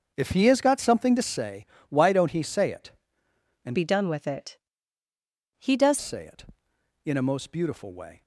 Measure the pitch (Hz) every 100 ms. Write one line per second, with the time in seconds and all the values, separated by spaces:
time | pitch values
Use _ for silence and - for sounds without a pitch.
0 | _ - 135 185 220 262 262 269 - 233
1 | 254 247 - - 107 98 - _ _ 143
2 | 175 190 175 160 143 - 170 - - _
3 | _ _ _ _ _ _ 127 123 160 196
4 | 190 151 - 139 - - _ _ _ _
5 | _ _ _ _ _ _ - 262 269 294
6 | - 101 78 - - _ _ _ _ _
7 | 156 139 131 135 - 165 165 120 104 90
8 | 82 82